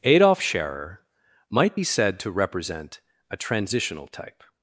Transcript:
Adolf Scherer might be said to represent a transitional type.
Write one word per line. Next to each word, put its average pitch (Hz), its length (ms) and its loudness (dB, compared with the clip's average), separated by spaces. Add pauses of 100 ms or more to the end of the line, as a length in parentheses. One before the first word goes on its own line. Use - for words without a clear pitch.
Adolf 180 380 6
Scherer 76 600 -6 (500)
might 185 260 2
be 196 80 -4
said 101 380 0
to 110 100 -6
represent 87 720 -4 (300)
a - 60 -8
transitional 101 720 -4
type. - 360 -18 (200)